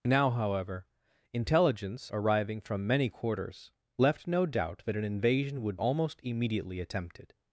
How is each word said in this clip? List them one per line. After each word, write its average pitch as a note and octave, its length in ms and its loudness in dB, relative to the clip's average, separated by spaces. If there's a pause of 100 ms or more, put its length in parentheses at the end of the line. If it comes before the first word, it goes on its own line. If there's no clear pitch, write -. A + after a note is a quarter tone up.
Now, C3+ 280 4
however, G2 560 -2 (440)
intelligence, A#2+ 800 0
arriving G#2+ 480 2
from G2+ 260 -2
many C3 220 2
quarters, - 640 -6 (240)
left C#3 300 2
no F3 180 0
doubt G2 400 -2
that G#2 100 -2
an G#2+ 80 -2
invasion B2 580 0
would G#2+ 160 -4
almost D3 460 -2
immediately A2 580 -2
attempted. - 540 -8 (200)